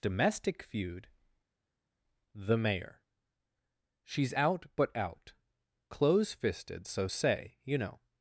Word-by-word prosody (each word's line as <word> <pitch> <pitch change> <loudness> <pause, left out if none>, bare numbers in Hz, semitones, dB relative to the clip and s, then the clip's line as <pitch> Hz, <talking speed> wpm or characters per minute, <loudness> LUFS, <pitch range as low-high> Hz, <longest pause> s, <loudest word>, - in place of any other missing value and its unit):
Domestic 195 - +1
feud? 90 -4 -7 1.2
The 110 +2 +2
Mayor. 105 -5 -1 1.0
She's 135 -3 -1
out 155 +3 +2
but - - +3
out - - -5 0.6
Close 190 +9 +4
fisted, - - -4
so 95 -1 -2
say, 95 - 0
you 145 +2 0
know. 105 -7 -5
115 Hz, 100 wpm, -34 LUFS, 100-155 Hz, 1.2 s, Close